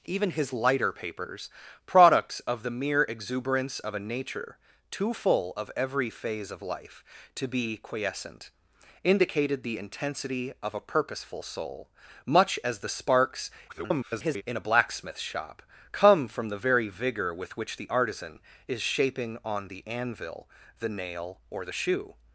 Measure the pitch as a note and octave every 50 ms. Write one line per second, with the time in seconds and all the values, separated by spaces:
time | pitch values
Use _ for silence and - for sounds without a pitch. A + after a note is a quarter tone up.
0 | _ - F3+ G3 G#3 F#3 C#3 D#3+ C#3+ - C3+ A#2 A#2 B2+ C#3 C3 A2+ G2 F#2 -
1 | - E2+ E2 - F2+ - F#2+ G2+ - - - - - - - - _ - - F#3
2 | F3+ E3+ D3+ A2+ - - - - - - B2 A#2 G#2+ B2 A#2 B2 C3+ D3 D3 D3
3 | D3 - A#2 A2+ G#2+ F#2 B2+ C3 A#2+ C3 C3 C3 C3 C3 - - - G#2+ G2+ G2+
4 | G2+ G#2+ A#2 C3 C3+ - - - - - - _ _ _ _ _ _ _ - -
5 | G3 A3+ A#3+ - - G3 D3 G#2+ F2+ F2+ - G#2 G#2+ - - A#2+ C3 C3 C3+ C#3
6 | B2+ A2+ - - - A#2 A2 A2 G2+ F2+ G2 E2+ G2+ F#2 F2 D2 C#2+ - - -
7 | _ - - - - - _ - C3+ B2+ A#2+ B2+ A#2 A2+ A2 G#2 - - - A2+
8 | G#2 F#2+ - - - F2+ - - - - _ _ _ _ _ _ - - - -
9 | - F3+ G3 G3+ F3+ - - D3+ D3 C3+ C#3+ B2+ A#2 A#2+ A2+ F2+ G2+ G2 - -
10 | D3 C#3+ C#3+ - - C3 C3+ B2+ B2 C3 - _ - G#2+ - G#2 - - - D#3
11 | C#3+ - - - - - - D#2+ D2+ - - F#2 E2 C#2+ C2+ C#2 - _ _ _
12 | - - - - _ A#2+ C#3+ F3 G3 - - - - B2 A#2 G2+ - G#2+ - -
13 | - - C3 B2+ C3 - - - - - - - - - - - - - E3+ C#3
14 | A#2+ - A#2+ G#2+ F#2+ E3 C#3 G2+ - - A#2+ A2 - G#2+ A2 A#2+ A2 - - -
15 | - F2 - - - - - - D#2 D#2 - - - _ - - - - - -
16 | - G3+ G3+ E3 C3 A2 - - A2+ G#2+ G#2 G2+ G#2 C3 B2+ A#2+ A2+ G#2 F2+ F#2
17 | A#2+ C3 A#2 G#2+ F#2+ F2 E2+ F2 F2+ - - A2+ A2 - - - A2+ - A2+ B2+
18 | B2 A2 F#2+ - F2 D#2+ D2+ - _ - - - - - B2+ A2+ - - - -
19 | C#3 C3+ C3 - A#2+ A2+ A2+ - - A2+ G#2+ G2+ G2 F2+ F#2+ F#2 - - A#2 A#2+
20 | B2 B2 A2 - E2+ E2 D#2+ - - _ - - - - _ _ A#2 A2+ G#2 G2
21 | F2+ F2+ F2 F2 E2+ F2+ F#2 - _ _ - G2 F#2 F2+ - - - F3+ F#3 C3
22 | - - - _ _ _